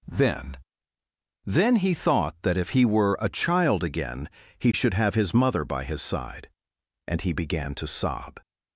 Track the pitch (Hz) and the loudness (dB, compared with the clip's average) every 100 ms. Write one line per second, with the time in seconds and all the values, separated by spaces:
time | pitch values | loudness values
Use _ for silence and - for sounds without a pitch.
0 | - 90 127 65 67 69 - _ _ _ | -6 0 0 0 -8 -14 -18 _ _ _
1 | _ _ _ _ - 110 226 233 185 175 | _ _ _ _ -2 2 4 4 2 2
2 | 180 131 78 - 95 90 87 131 120 107 | 2 2 0 -2 0 0 0 2 4 4
3 | 101 98 104 - - 180 165 95 82 76 | 2 0 -2 -2 0 2 2 2 0 -4
4 | 65 62 - - - _ 123 - 117 98 | -6 -6 -10 -14 -20 _ 0 2 0 2
5 | 107 101 95 117 131 92 71 69 69 76 | 2 2 2 2 2 0 -4 -6 -4 -4
6 | - 78 60 - - _ _ _ _ _ | -4 -4 -6 -12 -18 _ _ _ _ _
7 | - 85 92 82 78 82 71 71 78 - | -6 -2 0 -2 -2 -4 -4 -6 -6 -2
8 | 85 65 - - _ _ _ | -4 -4 -10 -18 _ _ _